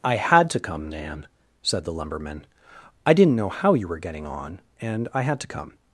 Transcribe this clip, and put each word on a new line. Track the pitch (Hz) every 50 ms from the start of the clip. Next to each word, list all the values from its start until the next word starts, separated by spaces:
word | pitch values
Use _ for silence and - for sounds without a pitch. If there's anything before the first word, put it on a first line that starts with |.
| -
"I | 127 123
had | 107 - - 170 170 175 165
to | - -
come, | - - 85 78 78 78
Nan," | 78 78 76 76 76 76 - - _ _ _ _ _ _
said | - - - 95 78
the | 87 82
lumberman. | 80 76 76 78 78 78 73 76 76 - _ _ _ _ - - - - - _ _ _
"I | 160 160
didn't | 175 196 165 127
know | 113 107 95
how | - - - 202 190
you | 123 98
were | 85 85 80
getting | 87 87 78 76 76
on, | 73 69 71 69 73 87 - _ _ _ _
and | 117 113 110 110 117 - -
I | 131
had | 127 143 147 131
to | -
come." | - - - 76 - - _ _ _